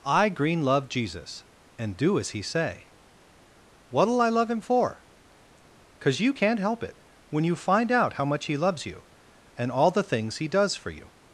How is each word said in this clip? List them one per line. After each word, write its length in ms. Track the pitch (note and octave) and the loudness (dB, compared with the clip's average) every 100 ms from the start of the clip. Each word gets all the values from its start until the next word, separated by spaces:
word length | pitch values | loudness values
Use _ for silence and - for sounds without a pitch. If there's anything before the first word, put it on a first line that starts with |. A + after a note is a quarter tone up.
"I 260 | C#3 D#3+ G#3+ | 2 2 2
green 340 | D#3 C#3+ E3+ | 2 0 2
love 240 | C3+ C#3 C3 | 2 0 0
Jesus, 540 | B2+ G#2+ F2 C#2+ - - - - - | -4 -4 -8 -14 -18 -20 -20 -20 -8
and 180 | A2+ | -8
do 220 | F#2 D3+ F3 | 0 0 2
as 120 | - | -2
He 120 | G#2+ | -8
say." 520 | G2 E3 D3+ - - - - - - - - - - - _ | -4 -4 -4 -6 -18 -20 -20 -20 -20 -20 -20 -20 -20 -20 _
"What'll 320 | B2+ G3 B3 | 2 2 2
I 80 | A#3 | 2
love 200 | A3+ A3+ | 2 0
Him 120 | A#3 | -4
for?" 440 | - B3 F#3+ - - - - - - - - - - - | 0 0 0 -6 -20 -20 -20 -20 -20 -20 -20 -20 -20 -2
"'Cause 200 | C#3+ C3 | -2 2
you 140 | A#3+ | 0
can't 280 | C#4 G3+ A#3 | 2 2 2
help 220 | G3 A#3 | -2 -4
it, 140 | F2+ - - - - | -8 -12 -20 -20 -4
when 140 | D3+ | 0
you 120 | E3 E3+ | 0 0
find 360 | - G3+ A#3+ | 2 2 4
out 220 | B3 D3 | 2 0
how 100 | - | 0
much 220 | C#3+ D3 - | -2 -2 -2
He 100 | C#3+ | 0
loves 300 | F3+ D#3 G2+ | 0 -2 -10
you, 200 | F#2 - - - - - - | -12 -20 -20 -20 -20 -18 -6
and 120 | B2 | -2
all 220 | B2 D#3+ | 4 4
the 120 | - | 4
things 340 | - A#2 A2 - | 0 -2 -2 -6
He 100 | D#3 | -2
does 280 | F#3+ G3+ - | 2 0 -2
for 140 | - | -8
you." 200 | D#2 - - - | -12 -16 -20 -20